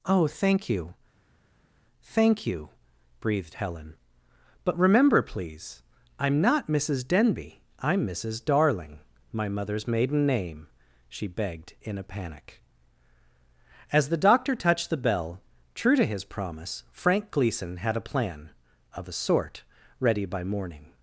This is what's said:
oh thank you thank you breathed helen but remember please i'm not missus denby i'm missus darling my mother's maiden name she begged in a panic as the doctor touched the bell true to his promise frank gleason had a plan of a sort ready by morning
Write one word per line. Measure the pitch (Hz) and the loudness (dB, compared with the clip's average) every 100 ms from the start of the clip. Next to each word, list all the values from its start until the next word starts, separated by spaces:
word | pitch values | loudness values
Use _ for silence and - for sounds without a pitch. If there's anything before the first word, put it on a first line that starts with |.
oh | - 190 151 | 2 2 2
thank | - 196 190 - | 2 2 2 0
you | 101 82 - _ _ _ _ _ _ _ _ _ _ | -4 -4 -14 _ _ _ _ _ _ _ _ _ _
thank | - - 220 214 120 | -4 2 4 4 -2
you | 85 76 _ _ _ _ _ | -4 -8 _ _ _ _ _
breathed | 113 104 87 | -2 -2 -4
helen | - 98 82 78 78 _ _ _ _ _ _ | -6 -6 -6 -12 -18 _ _ _ _ _ _
but | - 175 | -4 2
remember | 185 208 285 190 | 4 6 6 4
please | 120 107 85 80 - - _ _ _ - | 2 -6 -8 -10 -16 -18 _ _ _ -4
i'm | 139 143 | 0 2
not | 202 294 - | 2 2 0
missus | 151 - 135 | -2 0 -4
denby | 127 185 233 113 73 - _ _ | 0 2 4 0 -8 -18 _ _
i'm | 139 190 | -2 0
missus | 107 87 113 110 | -2 -4 -6 -4
darling | - 143 156 98 73 73 _ _ _ | 0 4 4 2 -6 -16 _ _ _
my | 113 104 | -4 -2
mother's | 101 101 104 120 | -2 -2 -4 -2
maiden | 113 127 147 | 0 0 2
name | 143 123 90 76 78 _ _ _ _ | 2 0 -2 -10 -18 _ _ _ _
she | - 101 | -8 -8
begged | 90 101 82 80 - | -4 -4 -6 -16 -14
in | - 101 | -8 -8
a | 95 | -8
panic | 107 87 69 - - _ _ _ _ _ _ _ _ _ _ _ - - | -8 -8 -12 -18 -20 _ _ _ _ _ _ _ _ _ _ _ -20 0
as | 151 139 | 0 2
the | 160 | 4
doctor | 190 247 262 | 6 6 2
touched | 262 175 170 - | 0 2 0 -2
the | 147 | 0
bell | 123 98 82 92 _ _ _ | 2 0 -2 -10 _ _ _
true | - 233 277 | 0 2 4
to | 143 | 4
his | 101 | 0
promise | - - 92 78 80 - _ | -6 -6 -6 -6 -12 -14 _
frank | - 175 196 208 | -2 0 0 0
gleason | 151 120 - 87 87 | 0 0 0 -8 -4
had | 110 110 | -2 -4
a | - | -2
plan | 139 107 76 80 _ _ _ _ | -2 -2 -6 -16 _ _ _ _
of | - 87 | -12 -10
a | |
sort | - - 156 78 - _ _ _ _ | -8 0 0 0 -14 _ _ _ _
ready | 127 107 | 0 0
by | 95 92 | -2 -4
morning | 92 101 92 76 78 _ | -2 -4 -6 -10 -20 _